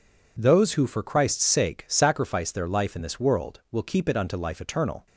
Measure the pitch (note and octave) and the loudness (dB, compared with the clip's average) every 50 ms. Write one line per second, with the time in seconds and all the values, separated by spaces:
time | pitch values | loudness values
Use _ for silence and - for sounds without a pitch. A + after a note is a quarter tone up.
0 | _ _ _ _ _ _ _ - A2 B2 D#3+ F#3 G#3+ E3+ - - C3 B2 - A2 | _ _ _ _ _ _ _ 2 6 6 6 6 6 2 2 0 0 0 0 -6
1 | F#2+ - - D3+ C#3 - - - - - - D3 A2+ D#2+ - - - - - - | -6 0 0 2 2 2 0 0 0 0 2 2 0 0 -2 -8 -10 -4 2 2
2 | D3 D3 D3+ - B2+ - - F#2 E2 - - G2+ F2 E2+ F#2+ G#2 G2+ G2 - F2 | 2 2 2 0 -4 -2 -2 -4 -4 -4 -4 -4 -4 -2 0 -2 -2 -2 -4 -8
3 | E2 D#2+ - - A#2+ C#3 B2 F2 C#2 A1+ - - _ _ - A2+ G#2 - - F#3+ | -8 -8 -6 -2 0 2 2 2 -2 -6 -12 -18 _ _ -6 -6 -4 0 -2 0
4 | E3+ - C#3 A2 F#2+ F#2+ - F2+ E2+ E2 D#2+ - - - - D3+ D#3+ G2+ C#2 - | 0 0 -2 -2 -2 -4 -4 -4 -4 -6 -6 -8 -12 -6 -4 -2 -2 -2 -4 -8
5 | _ _ _ | _ _ _